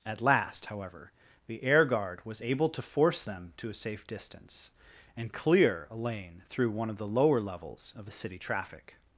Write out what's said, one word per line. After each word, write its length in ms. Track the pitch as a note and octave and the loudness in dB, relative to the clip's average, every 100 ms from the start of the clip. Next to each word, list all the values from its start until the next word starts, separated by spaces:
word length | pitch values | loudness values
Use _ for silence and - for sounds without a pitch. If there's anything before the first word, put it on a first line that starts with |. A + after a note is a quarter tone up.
At 160 | A2 G#2+ | -6 0
last, 460 | B2 C3 G2 - - | 4 4 4 -8 -10
however, 440 | G#2 F#2+ E2 C#2+ _ _ _ - | -8 -10 -12 -20 _ _ _ -10
the 160 | A2+ | -4
Air 220 | B2+ D3 | 4 6
Guard 400 | D3 A2+ G2 F2+ | 6 2 0 -8
was 160 | A2 A2 | -10 -6
able 300 | A#2+ C3 D#3 | -2 2 2
to 120 | D#3 | 0
force 420 | - - E3 - | -4 4 4 2
them 300 | - F#2+ F2 - | -8 -10 -12 -10
to 120 | A#2 | -8
a 60 | |
safe 320 | G2+ A2+ G#2+ - | -6 -6 -8 -10
distance 640 | G#2 - - - - - _ - - - - | -12 -12 -16 -12 -12 -12 _ -20 -20 -18 -10
and 160 | A2+ | -8
clear 540 | - D#3 F#3 C#3 E2+ D2 | -2 4 6 6 4 -8
a 60 | A2+ | -6
lane 460 | A#2 G#2+ F2+ E2+ - | -4 -4 -10 -16 -10
through 240 | - A#2+ | 2 2
one 200 | G#2+ A2+ | 2 -2
of 80 | G#2 | -4
the 80 | G#2 | -2
lower 340 | A2+ D3+ B2+ | 4 6 4
levels 520 | G2+ F2 D#2 - - - | 0 -6 -10 -12 -12 -12
of 80 | |
the 80 | G2+ | -10
city 260 | - G#2 F#2 | -8 -8 -8
traffic. 600 | - G#2 F#2+ - - _ _ | -4 -4 -4 -14 -20 _ _